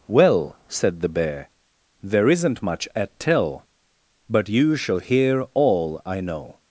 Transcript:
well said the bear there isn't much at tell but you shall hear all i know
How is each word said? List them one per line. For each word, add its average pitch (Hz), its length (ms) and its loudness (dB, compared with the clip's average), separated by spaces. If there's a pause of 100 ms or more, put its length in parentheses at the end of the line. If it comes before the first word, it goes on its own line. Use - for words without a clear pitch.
well 110 480 4 (120)
said 87 340 -2
the 85 80 -2
bear 78 400 -4 (520)
there 104 280 2
isn't 165 320 0
much 87 340 -4
at 101 240 -6
tell 90 460 -2 (640)
but 107 200 0
you 143 260 2
shall 98 240 -2
hear 131 540 0
all 85 520 0
i 95 160 -6
know 82 360 -8 (120)